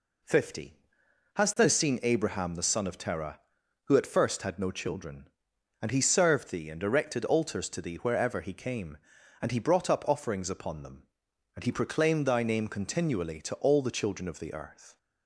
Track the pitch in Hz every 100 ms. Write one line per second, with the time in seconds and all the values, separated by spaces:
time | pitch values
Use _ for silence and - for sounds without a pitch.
0 | _ _ - 156 - - 69 _ _ _
1 | _ _ _ - 202 - 202 - 151 123
2 | 120 117 101 98 90 85 - 113 95 -
3 | - 82 76 - _ _ _ _ - 135
4 | - 190 127 - 101 87 92 - 95 80
5 | 80 69 69 _ _ _ _ _ 110 135
6 | 120 - 175 143 - 90 78 80 101 139
7 | - 120 - 156 156 98 - - 87 85
8 | 123 113 123 101 85 90 - 123 82 73
9 | _ - - _ 127 120 123 180 - 151
10 | - 139 - 98 90 90 - 78 67 67
11 | _ _ _ _ _ - 123 - 117 -
12 | 160 160 135 120 117 113 107 104 98 170
13 | 165 107 82 78 - - 135 147 127 -
14 | 110 90 90 78 78 76 71 - - _
15 | _ _